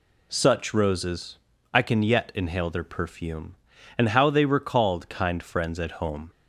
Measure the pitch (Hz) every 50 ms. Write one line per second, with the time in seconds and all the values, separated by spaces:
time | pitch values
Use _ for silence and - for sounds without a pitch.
0 | _ _ _ _ _ _ - - - 139 117 - - - - 107 104 98 95 87
1 | - 90 87 82 - - - _ _ _ _ _ _ _ - 123 123 - 123 107
2 | 107 104 117 117 - - - 104 92 82 87 92 85 85 80 87 80 - - -
3 | 85 82 - - 85 82 80 78 80 85 90 _ _ _ _ - - - - -
4 | 120 110 107 127 139 151 143 147 147 135 139 139 - - - 123 113 98 90 85
5 | - _ - - 95 87 87 87 - - - 90 82 82 85 87 82 80 - -
6 | 87 80 76 73 78 85 _ _ _